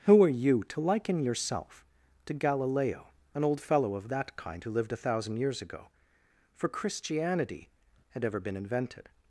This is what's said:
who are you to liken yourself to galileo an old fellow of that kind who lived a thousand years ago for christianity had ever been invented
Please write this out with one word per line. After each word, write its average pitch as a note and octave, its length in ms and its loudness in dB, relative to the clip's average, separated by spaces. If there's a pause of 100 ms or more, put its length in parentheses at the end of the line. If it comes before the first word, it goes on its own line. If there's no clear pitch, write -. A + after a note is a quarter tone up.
who G#3 180 10
are F3 60 6
you B2+ 400 4
to - 120 -6
liken F#3 400 0
yourself - 640 -4 (400)
to - 80 -6
galileo C3+ 760 -2 (220)
an C#3+ 100 -2
old D3 180 0
fellow B2+ 340 2
of G2+ 140 -8
that C3+ 260 -6
kind F2 280 -10
who A2+ 80 -6
lived A2 200 0
a A#2 60 -4
thousand A2 400 -2
years C3 240 -2
ago - 280 -14 (680)
for - 120 -4
christianity D#3+ 1000 -4 (400)
had A#2+ 160 -4
ever G#2 140 -2
been F#2+ 180 -6
invented A#2 520 -6 (220)